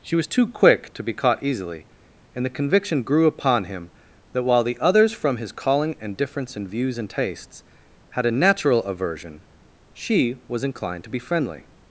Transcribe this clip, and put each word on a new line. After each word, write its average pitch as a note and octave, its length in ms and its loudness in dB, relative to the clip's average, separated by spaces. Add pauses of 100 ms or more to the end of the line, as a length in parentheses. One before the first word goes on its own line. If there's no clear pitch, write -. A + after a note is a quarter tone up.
She - 140 -4
was E3 120 0
too A#3+ 200 2
quick - 480 4
to - 80 -10
be G#2+ 100 -4
caught B2 300 0
easily, F#2 420 -4 (480)
and B2 100 -4
the B2+ 160 -6
conviction D3 440 0
grew D3+ 240 2
upon B2 380 2
him F2 260 -10 (420)
that B2+ 100 0
while B2 200 4
the A#2+ 180 -2
others G#3+ 320 4
from C3+ 240 0
his A2 140 -8
calling D3 500 0
and G2+ 160 -8
difference C3+ 400 -6
in G2+ 100 -6
views A#2+ 300 -4
and G#2+ 120 -6
tastes - 540 -6 (480)
had A#2+ 140 -2
a A#2 60 2
natural C#3+ 520 2
aversion, E2+ 600 -6 (500)
she C3+ 440 0 (100)
was A#2 160 -4
inclined F#2 400 -6
to - 60 -16
be B2 100 -4
friendly. A#2+ 460 -4 (240)